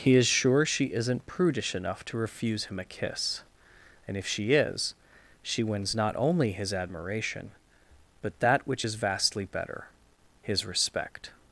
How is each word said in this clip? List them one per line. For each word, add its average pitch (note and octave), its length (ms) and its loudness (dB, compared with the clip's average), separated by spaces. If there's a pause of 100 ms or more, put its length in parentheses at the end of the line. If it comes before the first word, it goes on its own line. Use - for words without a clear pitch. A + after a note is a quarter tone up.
He C3 140 8
is B2+ 100 8
sure C3+ 400 4
she - 200 0
isn't B2 420 -2
prudish D#3 480 0
enough F#2 300 -4
to - 120 -8
refuse A2 480 -2
him F#2+ 140 -8
a F#2 40 -8
kiss, - 580 -6 (680)
and G2+ 80 -6
if F#2+ 100 -6
she G#2+ 280 0
is, A2+ 400 0 (480)
she - 200 -2
wins G#2 320 -2
not G#2+ 220 0
only C#3+ 360 2
his F#2+ 200 -4
admiration, F#2 760 -6 (720)
but - 180 -6
that B2+ 260 4
which B2+ 200 -2
is A2 100 -2
vastly G2+ 520 0
better - 400 -8 (540)
his G2+ 240 -2
respect. - 680 -4 (200)